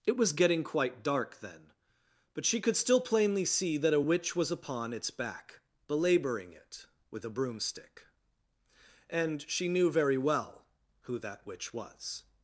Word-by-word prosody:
It 245 - +2
was 225 -10 +4
getting 170 0 +4
quite 125 -6 -2
dark 140 -1 -1
then, 80 -7 -16 0.6
but - - -6
she 230 - +4
could 225 +1 +1
still 250 +3 +5
plainly 210 -5 +2
see 170 -3 +2
that 155 +1 +3
a 145 - +5
witch 170 +4 +1
was 170 -2 0
upon 120 -8 -5
its 110 - -3
back, - - -9 0.3
belaboring 150 - +1
it 80 - -17 0.2
with 110 - -11
a 115 - -6
broomstick. 120 -2 -5 1.0
And 160 -3 -1
she 180 +2 0
knew 180 -1 +4
very 150 -4 +3
well 145 +3 -1 0.4
who 125 -1 -6
that 105 -3 -11
witch - - -9
was. - - -9
150 Hz, 160 wpm, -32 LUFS, 125-175 Hz, 1.0 s, still